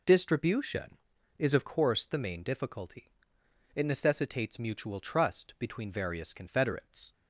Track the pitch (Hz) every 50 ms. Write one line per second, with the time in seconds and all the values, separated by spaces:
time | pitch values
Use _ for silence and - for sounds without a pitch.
0 | _ - 185 180 - - 165 147 - 165 202 269 285 - - - - - - _
1 | _ _ _ _ _ _ _ - 156 139 139 139 - - - - 156 127 110 -
2 | - _ - 147 120 95 87 85 90 127 131 - 143 - - 110 92 - - -
3 | _ _ _ _ _ _ _ _ _ _ _ _ _ _ _ 151 147 147 139 -
4 | - 151 143 - 147 - - 127 113 - - - 117 113 107 - - 113 98 95
5 | - - - 160 165 113 - - - - - _ 123 117 - - 110 101 92 104
6 | 95 90 85 82 80 - - - 92 90 - 127 131 117 92 - _ _ - -
7 | - - _ _ _